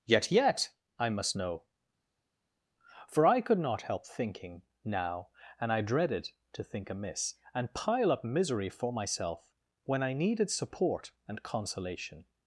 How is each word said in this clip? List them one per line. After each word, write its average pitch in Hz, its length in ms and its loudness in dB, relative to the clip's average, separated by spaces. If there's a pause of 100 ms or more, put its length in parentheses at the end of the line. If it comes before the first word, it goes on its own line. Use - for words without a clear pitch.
Yet 110 260 6
yet 233 380 4 (280)
I 117 120 0
must 101 280 -2
know; 90 280 -4 (1400)
for 156 180 4
I 226 140 8
could 220 200 4
not 127 240 0
help - 220 -4
thinking, 90 580 -6 (200)
now, 90 460 -2 (320)
and 117 100 -2
I 110 80 2
dreaded 113 500 0 (220)
to - 120 -10
think 101 260 -8
amiss 98 460 -6 (180)
and 123 200 -4
pile 226 380 2
up 131 140 0
misery 117 440 0
for 120 220 -4
myself 101 600 -4 (320)
when 135 180 0
I 131 80 -2
needed 190 400 2
support - 640 -2 (120)
and 104 160 -8
consolation. 90 840 -6 (220)